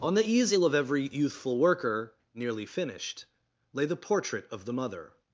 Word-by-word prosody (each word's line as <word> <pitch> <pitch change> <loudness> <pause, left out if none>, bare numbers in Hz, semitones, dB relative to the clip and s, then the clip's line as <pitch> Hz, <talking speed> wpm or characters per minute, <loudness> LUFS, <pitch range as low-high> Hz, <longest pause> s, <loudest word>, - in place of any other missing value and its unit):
On 165 +5 +2
the 220 +1 +6
easel 220 -5 +5
of 160 - +3
every 145 -1 +2
youthful 135 -3 -1
worker, 115 -10 +2 0.2
nearly 115 -2 -4
finished, - - -6 0.5
lay 140 +2 +1
the 175 +2 -2
portrait 205 -4 -2
of 110 -4 -11
the 120 - -7
mother. 130 0 -5
140 Hz, 170 wpm, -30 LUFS, 120-175 Hz, 0.5 s, the